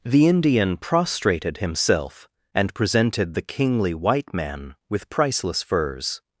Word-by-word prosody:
The 140 +6 +6
Indian 135 - +3
prostrated 170 - 0
himself 80 -2 0 0.3
and 100 0 +1
presented 110 -5 +1
the - - -2
kingly 120 -10 0
white 100 - -1
man 70 -6 -7 0.2
with - - -5
priceless - - 0
furs. 65 -1 -3
105 Hz, 120 wpm, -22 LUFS, 85-135 Hz, 0.3 s, The